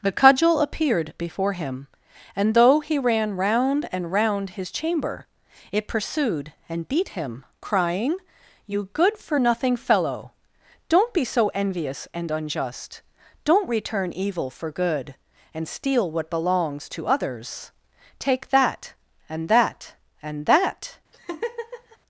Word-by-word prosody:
The 195 - +2
cudgel 275 - +7
appeared 280 - 0
before 190 +4 -2
him, 140 -6 -7 0.5
and 210 +3 +1
though 250 +5 +8
he 305 0 -2
ran 220 -6 +1
round 245 +9 +1
and 180 -2 -4
round 200 -1 +1
his 185 -1 -7
chamber, 320 0 -3 0.4
it 210 +1 -2
pursued 215 - -2 0.2
and 165 0 -5
beat 340 +8 0
him, 135 - -7 0.2
crying, 195 - 0 0.5
"You 205 -1 -4
good 390 +7 +3
for 300 -7 -2
nothing 250 -1 +2
fellow! 235 - 0 0.5
Don't 405 +9 +4
be 345 -7 +1
so 230 -2 +2
envious 180 -9 -3
and 170 -1 -5
unjust. 150 -5 -5 0.4
Don't 370 +6 +4
return 210 -5 -2
evil 185 -8 -4
for 160 +3 -7
good, 150 -5 -2 0.4
and 160 0 -6
steal 245 - 0
what 160 -1 -4
belongs 165 -3 -1
to - - -7
others. 125 - -2 0.5
Take 265 -1 -1
that, 270 -1 +2 0.3
and 160 +1 -6
that, 235 +1 +3 0.3
and 150 0 -7
that!" 385 +8 +2
200 Hz, 130 wpm, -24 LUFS, 165-265 Hz, 0.5 s, though